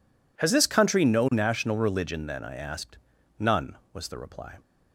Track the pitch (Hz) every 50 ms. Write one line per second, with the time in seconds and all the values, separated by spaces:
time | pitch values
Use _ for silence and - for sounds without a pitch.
0 | _ _ _ _ _ _ _ - - 160 220 302 294 - - 226 214 202 - 196
1 | 165 123 110 113 120 135 123 110 104 110 117 - - 113 107 110 113 104 95 95
2 | 87 78 85 80 76 73 71 64 53 60 65 64 73 71 71 - - _ - -
3 | _ _ _ _ _ _ _ _ 104 113 110 85 67 64 - - _ _ _ 92
4 | 87 - - 60 62 - - - - - - - _ _ _ _ _ _